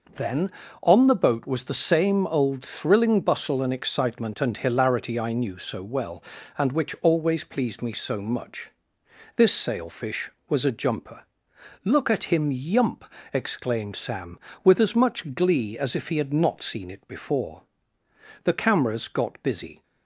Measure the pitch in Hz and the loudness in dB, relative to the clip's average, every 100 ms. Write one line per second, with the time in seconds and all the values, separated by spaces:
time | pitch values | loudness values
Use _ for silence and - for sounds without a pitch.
0 | _ - 110 131 196 - - - - 208 | _ -8 -4 -2 -2 -6 -20 -2 6 8
1 | 262 240 139 117 139 127 - - - 165 | 8 6 4 2 -2 -4 -2 -6 2 2
2 | 196 196 180 156 139 131 131 - 151 208 | 4 2 0 2 0 -2 -10 -6 4 4
3 | 226 214 - 143 - 135 131 127 - - | 6 2 2 0 0 -2 0 -2 -4 -2
4 | 127 - 113 104 131 104 131 120 131 120 | -2 -2 -8 -2 -2 0 -2 2 2 2
5 | 110 117 117 117 113 90 - 95 101 131 | -2 -4 -2 -2 -4 -6 -10 -10 -6 -6
6 | 95 87 - - - - 139 147 - - | -6 -10 -14 -20 -16 -4 -2 -2 -4 0
7 | 175 165 160 165 - - 123 - 120 107 | 2 2 0 -2 -4 -4 -4 -4 -8 -6
8 | - 107 104 120 - - - _ _ _ | -4 -4 -2 -6 -6 -14 -16 _ _ _
9 | _ - - - 233 - - 101 82 - | _ -20 -10 2 2 2 -2 -4 -8 -8
10 | 110 - - _ _ 143 139 113 135 110 | -8 -8 -10 _ _ 0 0 0 -2 -2
11 | - - _ _ _ _ - - 190 277 | -8 -20 _ _ _ _ -20 -6 2 2
12 | 254 214 - 165 151 127 147 220 220 - | 2 -2 2 0 2 -2 0 2 2 -2
13 | - - - 135 - - 127 117 104 - | -18 -20 -6 -4 -4 -6 -2 -2 -4 -8
14 | - 104 87 87 - - 185 185 214 226 | -8 -8 -8 -16 -20 2 4 6 4 4
15 | 247 - 151 127 180 156 107 110 135 160 | 0 0 -10 0 2 2 -2 -4 -4 -4
16 | - 156 139 147 165 - - 110 90 98 | -2 -4 0 2 2 0 -8 -8 -10 -14
17 | _ - - 139 90 78 _ _ _ _ | _ -16 -4 -2 -2 -12 _ _ _ _
18 | _ _ - - - 175 226 196 120 113 | _ _ -20 -4 -2 0 2 4 2 -2
19 | - - 113 - 139 104 80 - _ _ | -4 -2 -4 -2 -4 -4 -10 -16 _ _